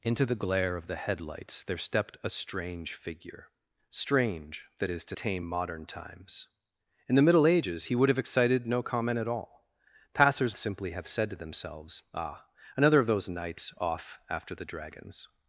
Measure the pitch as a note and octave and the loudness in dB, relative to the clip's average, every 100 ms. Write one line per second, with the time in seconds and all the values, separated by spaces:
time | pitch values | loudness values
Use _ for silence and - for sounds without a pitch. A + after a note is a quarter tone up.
0 | A#2 A#2 B2+ A2+ F#2 F#2+ F#2 F2+ F2 E2+ | 0 2 2 0 0 2 2 -2 -6 -6
1 | - F2+ D#2 D2+ - - - F2 - A2 | -4 -4 -4 -10 -8 -8 -4 -6 -2 -2
2 | - - G#2+ - - F#2+ F2 F2 D#2+ - | -2 -8 -6 -6 -6 -6 -6 -6 -8 -8
3 | - E2 - - - _ _ _ _ - | -10 -10 -14 -16 -20 _ _ _ _ -8
4 | - C#3 A#2+ E2+ D2+ - - _ F#2 E2+ | 2 2 2 -2 -8 -14 -16 _ -4 -4
5 | - F#2 A2+ F#2 F2 F2 F2 E2 D#2 - | -6 -4 -2 -2 -2 -4 -4 -6 -10 -12
6 | D#2+ F2 F#2+ - - _ _ _ _ _ | -14 -16 -12 -12 -12 _ _ _ _ _
7 | - C3 D3+ E3+ D3+ F3 A2 E2+ - B2 | 2 6 8 8 6 4 0 -6 0 4
8 | C3+ C3 - C3 A#2+ B2+ A#2+ B2 - A#2+ | 4 4 2 2 4 2 2 -2 0 0
9 | A#2 A#2+ A2+ A#2 - _ _ _ _ _ | 0 -2 -2 -4 -8 _ _ _ _ _
10 | _ - C#3+ - B2+ - G#2+ G2 F#2+ F2 | _ 6 6 6 -2 0 -4 -2 -6 -6
11 | - - G#2+ D#2 D#2+ D#2 D#2+ D#2 D#2+ - | -4 -2 -2 -4 -8 -8 -8 -10 -4 -4
12 | _ E2+ D#2 D2+ _ _ - - D3 D3+ | _ -6 -6 -8 _ _ -10 2 6 6
13 | A#2 G#2 F#2 F2 E2+ E2+ - - F2 D#2+ | 4 0 0 -6 -6 -6 -8 -2 -2 -2
14 | - - _ E2 - F2 E2+ D#2+ D#2 - | -8 -18 _ -8 -6 -10 -10 -10 -10 -14
15 | - - - _ | -12 -12 -12 _